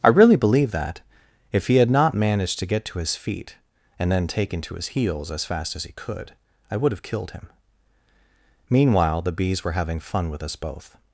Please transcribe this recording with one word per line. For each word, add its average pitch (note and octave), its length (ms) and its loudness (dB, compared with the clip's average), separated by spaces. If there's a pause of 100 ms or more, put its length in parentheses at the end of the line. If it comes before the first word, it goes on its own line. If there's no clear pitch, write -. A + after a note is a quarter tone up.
I A#2+ 40 8
really G3+ 280 8
believe B2 360 2
that, D#2 300 -6 (500)
if G2+ 160 0
he B2 80 4
had B2 160 6
not C#3+ 240 4
managed G#2 460 0
to F#2 60 -4
get G#2+ 200 -4
to - 140 -8
his E2 160 -6
feet, - 400 -10 (420)
and F#2 140 0
then F2+ 160 0
taken F#2 340 -4
to - 140 -12
his E2+ 120 -10
heels D#2+ 420 -4
as D2+ 140 -8
fast D#2+ 320 -6
as - 80 -10
he - 80 -14
could, - 400 -12 (400)
I G#2 60 -4
would C3 140 0
have F#2+ 100 -8
killed G2 300 -8
him. F2 180 -16 (1200)
Meanwhile F#2+ 520 4
the F2 100 -2
bees F#2 320 -2
were F2 80 -4
having E2 280 -4
fun F2 300 -4
with D2+ 140 -8
us C#2+ 120 -10
both. - 400 -12 (180)